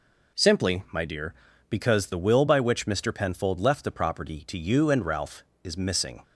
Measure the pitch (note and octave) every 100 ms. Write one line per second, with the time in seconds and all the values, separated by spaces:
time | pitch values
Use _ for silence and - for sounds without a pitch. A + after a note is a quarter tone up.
0 | _ _ _ - G3+ G#3+ G2 F2+ - D#2+
1 | E2 D#2 D#2+ - _ _ _ G#2+ B2 G#2+
2 | - F2+ E2+ B2 D3 C#3+ A#2+ A#2 - G2+
3 | A2+ - G2 F2+ G2 F2+ A2+ D3 G#2 -
4 | E2+ - D#2+ D2+ - F#2 D#2+ C3 D#3 C3+
5 | E2+ D2+ D2 - _ _ F#2 E2+ F#2+ F#2
6 | C#2+ A1+ _